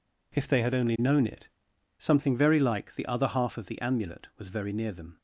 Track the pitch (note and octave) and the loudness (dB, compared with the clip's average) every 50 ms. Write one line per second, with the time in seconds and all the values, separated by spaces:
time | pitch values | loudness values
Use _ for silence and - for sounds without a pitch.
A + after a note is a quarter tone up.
0 | _ _ _ _ _ _ - D3 C3+ - C#3 B2 A2+ B2 B2+ B2+ B2 A#2 A#2 A2+ | _ _ _ _ _ _ -6 -6 0 0 0 2 2 0 0 0 2 2 2 2
1 | A#2+ C3 C#3+ D3 B2 - - - - - _ _ _ _ _ _ _ _ _ _ | 2 2 4 2 2 0 -2 -10 -20 -20 _ _ _ _ _ _ _ _ _ _
2 | - - D3+ C#3 - C#3+ B2+ A#2+ D3 D3+ D#3+ D3+ C#3 B2 A2 G2+ - - - - | 2 2 2 4 4 0 2 2 4 4 4 4 4 2 0 -2 -6 -8 -10 -8
3 | - - A#2+ A#2+ C3+ A#2+ - B2+ B2 A#2 - A#2+ G#2 - A#2 - - B2+ C3 A#2 | -4 -4 -2 0 -2 0 0 0 -2 -2 -4 -8 -8 -8 -8 -6 -2 -2 0 -2
4 | G2+ E2 - - - - _ _ G#2 F#2 F#2 G#2+ G2+ G#2 G2+ G#2+ A2+ A2 F#2+ E2+ | -2 -4 -8 -12 -16 -20 _ _ -14 -6 -6 -4 -4 -2 -2 -2 -2 -4 -4 -6
5 | D#2+ E2 E2 _ | -12 -14 -14 _